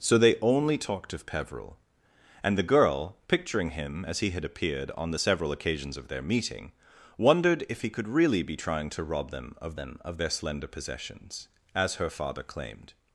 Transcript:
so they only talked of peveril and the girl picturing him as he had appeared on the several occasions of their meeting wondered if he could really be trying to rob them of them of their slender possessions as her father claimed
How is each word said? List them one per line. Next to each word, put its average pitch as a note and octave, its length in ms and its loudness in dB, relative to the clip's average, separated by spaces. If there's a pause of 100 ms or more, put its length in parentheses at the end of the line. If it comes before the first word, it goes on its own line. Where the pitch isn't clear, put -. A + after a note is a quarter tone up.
so A#2 140 6
they A2+ 240 8
only C#3+ 380 4
talked - 340 -6
of - 140 -10
peveril C2+ 500 -8 (680)
and G2+ 140 2
the G2 60 2
girl F2 520 4 (120)
picturing A2+ 440 0
him D2+ 320 -6
as E2+ 140 -6
he G2+ 140 0
had E2+ 120 -6
appeared C#2+ 540 -4
on E2+ 140 -4
the D#2 80 -2
several E2 340 2
occasions C#2+ 460 -4
of C2+ 100 -14
their C2 160 -6
meeting G#2+ 480 -2 (460)
wondered E3 520 4
if A#2 120 -4
he A2+ 80 -2
could G#2+ 180 -4
really C3 340 4
be D#2 140 -4
trying D2+ 360 -2
to F2 120 -4
rob D2 280 -4
them C2 300 -10
of D#2+ 160 -8
them C2+ 280 -10
of E2+ 140 -6
their D#2+ 140 0
slender D2 360 -4
possessions - 800 -10 (280)
as F#2+ 220 2
her E2+ 120 0
father C#2 340 -6
claimed - 520 -12 (200)